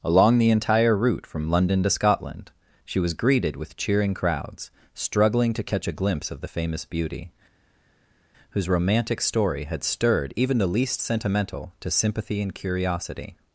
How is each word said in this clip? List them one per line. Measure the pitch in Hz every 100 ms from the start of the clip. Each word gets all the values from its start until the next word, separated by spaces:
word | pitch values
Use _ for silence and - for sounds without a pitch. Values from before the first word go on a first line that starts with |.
Along | 82 90 107 120
the | 113
entire | 110 - 110 117 104
route | 120 92 -
from | 78 78
London | 87 92 95
to | 92
Scotland | - 104 101 71 87 98 _ _ _
she | - 95
was | 87
greeted | 80 123 135 85
with | 69 78 -
cheering | - 104 101
crowds | 92 87 76 - - - _ _
struggling | - - 104 107 120 117
to | 113
catch | - 98 -
a |
glimpse | 78 98 80 -
of | 71
the |
famous | - - 82 80
beauty, | - 82 80 67 - _ _ _ _ _ _ _ _ _ _ _ _
whose | 104 87
romantic | 90 90 113 113 120
story | - 117 98 71
had | 73 78
stirred | - - 117 95 69 -
even | 127 123
the | 95
least | 98 131 -
sentimental | - 113 101 101 98 71 78 _
to | 90
sympathy | - 110 107 - 104
and | 98
curiosity. | - 95 92 92 87 - 69 67 - _